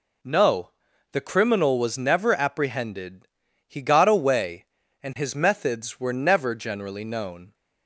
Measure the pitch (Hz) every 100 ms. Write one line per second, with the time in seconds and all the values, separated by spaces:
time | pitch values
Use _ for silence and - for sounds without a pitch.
0 | _ _ 123 156 196 98 - _ _ _
1 | _ 143 - 185 226 214 147 127 120 117
2 | 127 175 226 202 143 - 143 127 117 98
3 | 92 92 _ _ _ _ _ 147 127 147
4 | 190 208 135 127 92 87 _ _ _ _
5 | 135 131 139 143 175 208 139 117 117 -
6 | 127 127 151 190 127 117 117 101 98 98
7 | 110 113 98 87 92 _ _ _